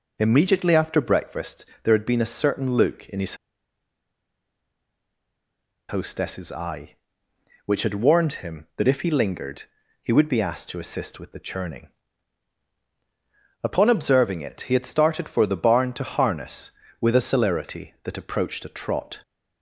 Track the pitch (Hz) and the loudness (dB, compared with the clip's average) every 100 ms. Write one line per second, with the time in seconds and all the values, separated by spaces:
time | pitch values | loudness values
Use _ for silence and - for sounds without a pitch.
0 | _ _ 107 123 180 196 175 160 156 156 | _ _ 4 4 4 2 4 2 4 0
1 | 113 90 - 80 - - - - - 110 | 2 0 0 -6 -6 -8 -14 -4 2 2
2 | 104 120 113 - 147 - 131 123 92 - | 4 0 0 2 0 0 0 2 2 0
3 | - 98 95 - _ _ _ _ _ _ | -10 -4 -4 -6 _ _ _ _ _ _
4 | _ _ _ _ _ _ _ _ _ _ | _ _ _ _ _ _ _ _ _ _
5 | _ _ _ _ _ _ _ _ - 101 | _ _ _ _ _ _ _ _ -6 -4
6 | 87 - 87 - 90 73 85 76 73 _ | -4 -4 -6 -4 -8 -8 -8 -10 -14 _
7 | _ _ _ _ _ _ - 101 117 104 | _ _ _ _ _ _ -4 -2 0 2
8 | 123 170 165 - 87 80 - - 107 139 | 4 4 2 -4 -10 -12 -16 0 0 2
9 | 175 147 104 87 69 71 - _ _ _ | 0 0 0 -2 -8 -12 -18 _ _ _
10 | - 117 151 120 92 80 - 87 82 - | 0 2 2 0 -2 -4 -8 -6 -4 -4
11 | 85 - 85 80 - 95 90 67 - _ | -6 -8 -14 -12 -8 -6 -6 -8 -16 _
12 | _ _ _ _ _ _ _ _ _ _ | _ _ _ _ _ _ _ _ _ _
13 | _ _ _ _ _ _ - - 214 214 | _ _ _ _ _ _ -2 2 4 2
14 | 139 131 107 90 71 - - 127 - - | 4 4 4 -2 -8 -12 -2 -2 0 2
15 | 156 156 151 - 101 92 117 120 127 120 | 2 0 -4 0 0 2 2 2 0 -6
16 | 131 - 123 82 64 - - _ - _ | -6 0 0 0 -6 -8 -8 _ -20 _
17 | 117 117 - 131 107 85 78 82 85 _ | 4 4 4 2 2 0 -4 -12 -14 _
18 | - 92 - - 90 - 80 - - 85 | -10 -10 -6 -4 -2 -4 -10 -10 -4 -4
19 | - - _ _ _ _ | -4 -14 _ _ _ _